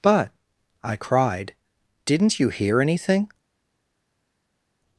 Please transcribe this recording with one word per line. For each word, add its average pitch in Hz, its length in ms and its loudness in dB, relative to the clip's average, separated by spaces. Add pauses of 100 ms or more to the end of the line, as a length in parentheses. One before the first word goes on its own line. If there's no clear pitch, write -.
"But," 196 300 2 (520)
I 117 120 -4
cried, 107 580 -2 (520)
"didn't 175 340 2
you 127 100 2
hear 107 320 0
anything?" 180 500 -2 (1700)